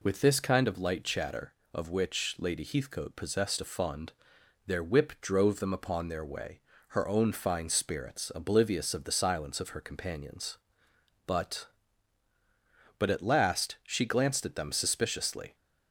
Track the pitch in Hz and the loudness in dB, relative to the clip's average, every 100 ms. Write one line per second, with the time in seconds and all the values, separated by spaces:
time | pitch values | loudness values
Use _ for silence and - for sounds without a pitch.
0 | 101 - 139 139 - 131 123 95 90 92 | 0 4 4 4 2 4 4 0 -2 -2
1 | - 98 73 62 - _ _ - 82 92 | -2 -2 -2 -6 -10 _ _ -8 -2 0
2 | 92 - - - 87 80 76 143 135 - | 0 -2 -4 -2 -2 -2 -2 -2 -2 -6
3 | 73 - 85 - 101 - - - 87 73 | -8 -8 -4 -2 0 -2 -4 -2 -2 -2
4 | 80 _ _ - _ _ - 90 85 123 | -10 _ _ -20 _ _ -2 -2 4 4
5 | 147 - - 95 101 101 95 92 - 85 | 4 -8 0 4 4 4 -2 -2 -2 -4
6 | 85 80 76 71 - - _ - _ 104 | -2 -6 -6 -8 -10 -14 _ -20 _ 0
7 | - 104 113 107 98 85 82 - - 76 | 2 4 4 2 0 0 0 -2 0 -6
8 | 60 - - - 82 107 110 87 - 87 | -6 -10 -8 -6 4 4 4 2 -2 -4
9 | - - 92 85 76 - 92 78 - - | -2 0 2 0 -4 -8 -8 -10 -10 -8
10 | 95 80 71 - - - _ _ _ _ | -6 -6 -10 -10 -10 -10 _ _ _ _
11 | _ _ - 90 - - - _ _ _ | _ _ -2 -2 -2 -8 -12 _ _ _
12 | _ _ _ _ _ _ _ _ _ _ | _ _ _ _ _ _ _ _ _ _
13 | 98 98 92 147 98 85 - - - - | 2 2 4 4 4 2 -4 -8 -8 -2
14 | 120 120 135 135 - - 76 - - - | 2 4 2 0 -4 -6 -4 -2 0 0
15 | 113 - - - - _ _ _ _ | 0 0 -4 -6 -12 _ _ _ _